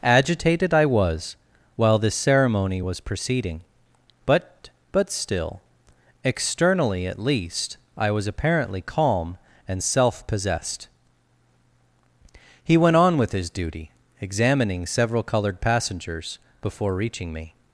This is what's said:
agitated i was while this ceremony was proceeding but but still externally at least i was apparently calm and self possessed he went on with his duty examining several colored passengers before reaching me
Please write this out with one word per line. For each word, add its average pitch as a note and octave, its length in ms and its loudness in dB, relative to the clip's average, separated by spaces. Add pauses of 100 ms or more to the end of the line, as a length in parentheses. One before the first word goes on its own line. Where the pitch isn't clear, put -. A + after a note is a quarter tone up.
agitated E3 680 2
i D#3 140 6
was F#2 480 0 (400)
while A2 240 4
this G#2 160 0
ceremony G#2+ 640 2
was F2+ 220 -4
proceeding F#2+ 600 -4 (680)
but - 420 0 (220)
but G3 200 0
still - 520 -6 (600)
externally C3 840 0
at - 120 -6
least G#2+ 600 -4 (180)
i G#2+ 140 0
was G#2 160 -2
apparently G#2+ 560 -2
calm F#2 540 -2 (300)
and F#2 160 -4
self - 460 0
possessed F#2+ 600 -4 (1700)
he D#3+ 160 4
went E3 200 6
on F3 200 6
with A#2+ 140 2
his F#2 180 -4
duty E2 420 -8 (280)
examining G2+ 680 0
several A#2 380 0
colored G#2 380 -2
passengers F2+ 800 -4 (220)
before G2+ 320 -4
reaching F#2 380 -6
me D#2+ 240 -12 (200)